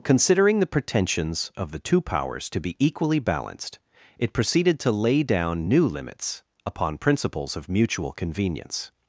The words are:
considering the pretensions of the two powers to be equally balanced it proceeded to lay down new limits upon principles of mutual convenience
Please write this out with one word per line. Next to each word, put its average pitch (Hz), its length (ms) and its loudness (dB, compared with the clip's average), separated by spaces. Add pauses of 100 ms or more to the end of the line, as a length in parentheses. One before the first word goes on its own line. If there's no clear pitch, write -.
considering 190 560 4
the 175 80 2
pretensions 87 880 -2
of 85 160 -6
the 78 60 -10
two 175 240 2
powers 67 480 -4
to - 100 -4
be 85 200 -4
equally 156 400 0
balanced 69 600 -4 (380)
it 120 140 -2
proceeded 165 480 2
to 120 140 0
lay 117 300 2
down 85 460 0
new 147 200 4
limits - 560 -8 (220)
upon 78 320 -4
principles 76 580 0
of 78 140 -10
mutual 92 420 0
convenience 85 800 -4 (180)